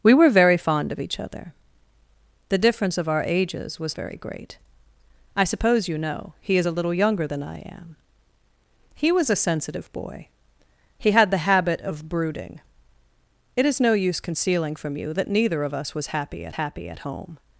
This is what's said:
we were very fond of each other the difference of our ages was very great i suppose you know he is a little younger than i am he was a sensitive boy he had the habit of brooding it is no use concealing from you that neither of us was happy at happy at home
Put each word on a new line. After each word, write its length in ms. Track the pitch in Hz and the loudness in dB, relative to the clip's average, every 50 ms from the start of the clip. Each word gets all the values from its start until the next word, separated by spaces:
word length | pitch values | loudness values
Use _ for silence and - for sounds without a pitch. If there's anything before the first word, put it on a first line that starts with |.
| - | 8
we 100 | 214 247 | 8 10
were 160 | 285 330 302 | 10 8 8
very 260 | 214 190 180 180 175 | 8 8 8 8 6
fond 340 | 175 - 165 156 147 147 - | 4 2 0 0 0 0 -4
of 80 | - - | -4 -6
each 200 | - - - - | -6 -8 -6 -8
other 340 | - - - - - 170 - _ _ _ _ _ _ _ _ _ _ _ _ _ _ _ _ _ _ _ | -8 -10 -10 -12 -14 -14 -20 _ _ _ _ _ _ _ _ _ _ _ _ _ _ _ _ _ _ _
the 80 | 196 | 0
difference 400 | 185 196 233 233 - 214 185 170 | 4 4 2 2 2 -2 -2 -2
of 100 | 185 160 | -2 -2
our 160 | 160 156 156 - | 0 0 0 0
ages 560 | - 170 185 190 170 - - - - - - | 0 0 0 0 -2 -4 -10 -10 -10 -10 -8
was 160 | 160 156 - | -8 -8 -6
very 220 | - 87 - - - | -8 -10 -10 -10 -12
great 380 | - - - - - _ - _ _ _ _ _ _ _ _ _ _ _ - _ _ _ _ | -12 -12 -12 -12 -14 _ -20 _ _ _ _ _ _ _ _ _ _ _ -20 _ _ _ _
i 100 | 202 196 | 0 0
suppose 420 | - - - - 233 240 233 185 | 0 0 0 2 2 2 2 0
you 100 | - 160 | -2 -4
know 360 | 151 160 156 147 - - - - _ | -4 -4 -4 -6 -6 -10 -14 -20 _
he 160 | _ - 190 | _ 0 2
is 100 | 185 170 | 2 2
a 60 | 175 | 0
little 220 | 165 170 170 170 175 | -2 -2 -2 -2 0
younger 340 | 175 202 220 220 180 160 | 2 2 2 2 0 -2
than 160 | 143 147 143 143 | -4 -4 -6 -8
i 160 | 151 160 - | -8 -10 -12
am 360 | - - - - 165 165 156 _ _ _ _ _ _ _ _ _ _ _ _ _ _ _ _ _ _ _ - | -14 -14 -16 -16 -18 -18 -20 _ _ _ _ _ _ _ _ _ _ _ _ _ _ _ _ _ _ _ -8
he 160 | - 285 320 | -2 0 2
was 180 | 359 370 311 - | 2 2 2 2
a 60 | 208 | 0
sensitive 560 | - - 175 165 156 - - 147 - - - | 0 0 -2 -2 -2 -4 -6 -10 -10 -12 -10
boy 340 | - - - - 65 - - _ _ _ _ _ _ _ _ _ _ _ _ _ _ | -10 -10 -10 -10 -12 -14 -18 _ _ _ _ _ _ _ _ _ _ _ _ _ _
he 140 | _ - 214 | _ 0 4
had 180 | 196 226 214 185 | 6 6 6 6
the 160 | 190 175 156 | 2 0 2
habit 340 | 196 196 190 175 170 165 - | 4 4 4 4 0 -4 -2
of 280 | - - 156 151 156 160 | -4 -8 -8 -8 -10 -6
brooding 500 | 170 170 165 160 156 - 90 - - - _ _ _ _ _ _ _ _ _ _ _ _ _ _ _ _ _ _ _ | -4 -2 -2 -2 -4 -8 -10 -12 -14 -18 _ _ _ _ _ _ _ _ _ _ _ _ _ _ _ _ _ _ _
it 100 | - 262 | 0 2
is 140 | 294 269 - | 2 2 2
no 140 | 254 233 220 | 2 4 4
use 260 | 202 190 180 165 - | 4 2 0 -2 -2
concealing 540 | - - 165 - - 190 180 175 160 147 156 | -6 -6 -6 -2 0 0 0 0 0 -2 -6
from 220 | - - 147 143 | -6 -8 -8 -6
you 180 | 151 190 - 156 | -6 -6 -4 -4
that 160 | 170 - - | -4 -2 0
neither 320 | 202 214 233 214 170 147 | 0 2 2 2 0 -2
of 140 | 147 143 147 | -2 -4 -4
us 180 | 139 143 - - | -6 -8 -6 -6
was 140 | 156 143 | -8 -6
happy 360 | - - 151 143 - - 170 - | -4 -4 -6 -4 -6 -10 -10 -10
at 120 | 165 | -10
happy 360 | 160 - 156 147 - 175 170 | -6 -6 -6 -6 -8 -10 -12
at 120 | - 165 - | -10 -12 -10
home 400 | - 147 - - 185 170 165 - _ _ _ | -8 -8 -8 -8 -10 -12 -16 -20 _ _ _